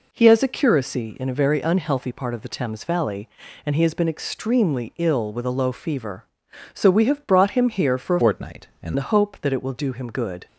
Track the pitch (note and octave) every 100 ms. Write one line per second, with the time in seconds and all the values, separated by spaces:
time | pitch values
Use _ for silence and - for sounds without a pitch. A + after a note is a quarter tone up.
0 | _ - A3+ A3+ C4+ - C4 D#3+ - B2+
1 | A2 - C3 B2+ C#3+ D3+ D#3 F3+ - C3+
2 | B2+ - B2+ A#2 B2 - A#2 A2 - F3
3 | B2+ G2+ A2 _ - - - D3 E3 D#3+
4 | E3 D#3 - - G#3+ B3 F#3 C3 A#2 -
5 | E3+ C3+ G#2+ A2 B2 B2+ C3 B2 - C#3
6 | A2 G2 _ _ _ - - - G3 F#3
7 | A3+ C#4+ - F#3 G3+ B3 B3 G3+ C#3+ C3
8 | - F3 A#2 F#2+ B2+ - - _ - C#3
9 | C3+ G#3 G#3 - C#3+ C3 C3 B2 C#3 A2+
10 | A#2+ A#2 A2 F2+ -